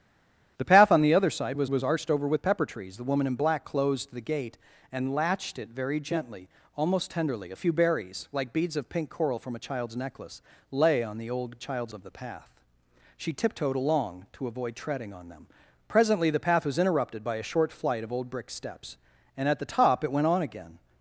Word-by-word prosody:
The - - -3
path 200 +3 +11
on 160 - +7
the 150 +1 +6
other 190 -3 +5
side 135 -1 -4
was 140 -2 -1
was 135 -1 0
arched 160 +3 0
over 145 -1 +2
with 150 0 +1
pepper 185 -5 +2
trees. 95 -3 -12
The 120 - -9
woman 140 +1 +1
in 125 - -2
black 155 0 +1
closed 140 -2 -1
the 120 -1 -9
gate 135 -3 -5 0.3
and 130 +1 -3
latched 170 +6 -1
it 110 - -9
very 130 +5 -3
gently, 140 - -6 0.3
almost 175 +5 0
tenderly. 125 - -3
A - - -9
few 170 - 0
berries, 155 - 0
like 135 -4 -3
beads 160 0 -1
of 145 -5 -4
pink 165 -4 -4
coral 140 -8 -1
from 125 -2 -8
a - - -10
child's 120 -3 -6
necklace, 130 0 -8 0.3
lay 150 0 +4
on 110 -1 -7
the 115 +1 -8
old 125 -1 -5
child's 120 -3 -6
of 105 - -14
the - - -15
path. - - -12 0.7
She 165 -1 -4
tiptoed 145 -9 -1
along 130 - -1
to 130 - -6
avoid 120 0 -6
treading 125 -7 -6
on 90 -2 -15
them. 85 -3 -19 0.4
Presently 215 -7 +5
the 150 -1 0
path 170 -1 +3
was 145 +1 -2
interrupted 165 - +1
by 115 0 -3
a 110 - -6
short 160 +7 +1
flight 115 -3 -3
of 115 - -11
old 125 0 -4
brick 125 -4 -8
steps, - - -9 0.4
and 135 +1 -1
at 150 - +2
the - - -5
top 250 -10 +4
it 150 - -1
went 145 +2 +2
on 175 +3 +3
again. 100 - -9
140 Hz, 215 wpm, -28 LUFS, 120-160 Hz, 0.7 s, path